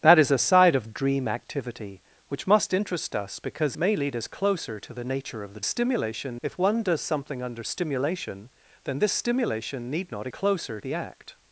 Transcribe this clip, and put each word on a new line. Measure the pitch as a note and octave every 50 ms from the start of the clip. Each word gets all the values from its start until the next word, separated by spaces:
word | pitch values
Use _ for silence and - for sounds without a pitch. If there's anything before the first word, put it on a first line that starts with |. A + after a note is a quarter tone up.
That | - D#3 E3+
is | D#3+ D3 -
a | C#3+
side | B2+ - - F#3 F#3 F#3 F3+ C#3
of | C3 A2 A2 G#2
dream | - C3+ C#3 C#3 C#3 C3
activity | A#2 G#2+ A#2 _ - - D3 A2+ B2 A2+ - A2 G2+ G2 F#2 _ _ _ _ _
which | _ C#3+ - -
must | F#3 G3+ G#3 - - -
interest | F#3+ G#3 - F3+ E3 - - -
us | G#2+ G2+ G2 - -
because | - A#2 - - D#3+ C#3 A#2
may | - E3 G3+ G#3+
lead | E3+ C#3+ C#3+ B2
us | A#2+ A2
closer | - - - F#3+ G3+ G3 E3 - - A2+ G#2
to | - -
the | A#2 B2 A#2+
nature | B2+ C3+ C#3 - - - A2
of | G2+ G2
the | G2+ G#2+ -
stimulation. | - - - A#3+ B3 C4 F#3 A#2+ A2 A2+ - - C3+ A#2+ A#2+
If | - C#3+ -
one | - F3+ G3 A3 A#3 G3+
does | F#3+ E3+ D3
something | - - D#3 C#3+ C3+ - C#3+ B2
under | B2 B2 A#2+ A2+ A2+
stimulation, | - - - F3 D#3 C#3 B2+ C3+ - - - - A2+ G2 G2 G#2 B2 _ _ _ _ - _ _
then | - C3 C#3+
this | G3 G3+
stimulation | - - - A#3+ A#3+ B3+ B3 D3 A2+ A2+ A2+ - - B2+ A#2+ A#2+
need | C#3+ E3+ F#3+ -
not | - G#2 G#2+
closer | B2+ - - - G3+ G3 F3+ - - A2+ G#2
the | - B2+ D3
act. | F3 D3 F#2+ - _ - - - _ _ _